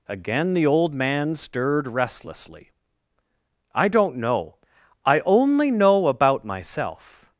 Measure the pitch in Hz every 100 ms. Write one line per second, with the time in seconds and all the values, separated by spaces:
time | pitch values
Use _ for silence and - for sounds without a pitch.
0 | - 101 87 123 175 180 151 156 170 139
1 | 131 143 147 160 - 127 131 147 135 120
2 | 123 - - 78 - 78 - _ _ _
3 | _ _ _ _ _ _ _ - 196 220
4 | 196 123 117 117 80 _ _ _ _ _
5 | 135 151 - 208 277 285 294 226 196 196
6 | 165 127 135 131 107 95 92 - 107 80
7 | - _ _